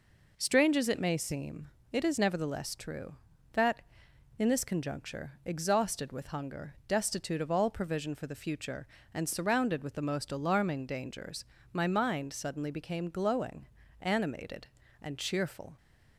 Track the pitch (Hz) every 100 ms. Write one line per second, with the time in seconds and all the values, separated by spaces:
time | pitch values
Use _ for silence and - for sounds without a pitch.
0 | _ - - _ - 262 311 285 233 -
1 | 180 165 - 143 143 - 151 - - 247
2 | 330 277 196 175 151 147 147 - - 151
3 | - 151 - - - - 233 226 - -
4 | - - - - 214 262 - 175 139 139
5 | - - - - - 160 170 208 208 -
6 | 135 131 - 147 139 - 147 - - 214
7 | - 180 - 160 151 170 220 - 175 160
8 | 151 147 147 143 165 147 - 135 - -
9 | - - 160 - 180 247 247 156 139 151
10 | 147 143 - 139 156 196 196 143 127 135
11 | 127 - - - - - - 180 175 196
12 | 247 160 139 - 147 143 147 151 - 170
13 | 175 185 202 247 147 - - - - -
14 | 180 214 175 - - - - - - -
15 | 151 139 - 185 175 - - 160 _ _
16 | -